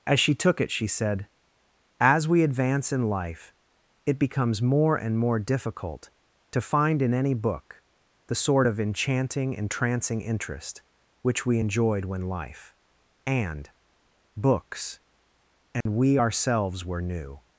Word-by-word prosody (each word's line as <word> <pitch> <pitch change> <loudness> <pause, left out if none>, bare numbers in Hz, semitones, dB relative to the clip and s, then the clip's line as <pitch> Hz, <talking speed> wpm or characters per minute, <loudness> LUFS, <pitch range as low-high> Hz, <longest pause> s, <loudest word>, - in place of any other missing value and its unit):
As 140 -2 +4
she 150 - +6
took 180 +5 +3
it - - 0
she 110 - -1
said, 105 -1 -1 0.7
"As 155 +3 +6
we 170 0 +5
advance 135 -2 +1
in 125 -5 0
life, 85 -5 -6 0.5
it 145 -2 +2
becomes 125 -5 0
more 150 +5 +4
and 110 -3 -2
more 120 0 +2
difficult 115 0 -5 0.4
to - - -1
find 150 0 +2
in 125 -2 +3
any 135 +2 +1
book 115 -2 -5 0.4
the - - -4
sort 135 -3 +4
of 115 -2 +1
enchanting, 130 +5 -1
entrancing 115 +1 -1
interest 110 0 -6 0.4
which 125 0 0
we 120 -2 +2
enjoyed 110 -2 +1
when 95 0 -5
life, 90 -4 -8 0.5
and, 90 - -3 0.6
books, - - -1 0.7
and 110 -3 -2
we 135 +4 +4
ourselves 105 -6 +1
were 90 -1 -5
new. 80 -6 -8
120 Hz, 135 wpm, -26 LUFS, 105-135 Hz, 0.7 s, she